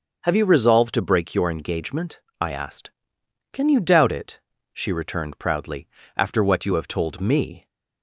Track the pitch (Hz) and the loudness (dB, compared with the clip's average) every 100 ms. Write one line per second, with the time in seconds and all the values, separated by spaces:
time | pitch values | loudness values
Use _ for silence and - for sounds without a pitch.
0 | _ _ - 196 202 156 113 113 120 - | _ _ 0 2 4 4 6 6 4 0
1 | 87 92 87 101 87 80 78 82 80 147 | 2 0 2 -2 0 -2 -4 -6 -4 -6
2 | 175 - _ _ 85 69 71 - - _ | -6 -12 _ _ -6 -6 -8 -10 -14 _
3 | _ _ _ _ _ - 294 269 170 170 | _ _ _ _ _ -4 0 2 4 4
4 | 127 71 - - _ _ _ - - 85 | 4 0 -8 -18 _ _ _ -8 -4 -4
5 | 78 87 76 - 90 76 76 71 - _ | -4 -6 -6 -6 -4 -4 -4 -10 -12 _
6 | - - 104 113 98 92 101 87 - 101 | -10 -4 -2 0 2 2 0 -2 -2 -4
7 | 82 76 101 147 - 85 _ _ _ _ | -4 -4 -2 -2 -4 -10 _ _ _ _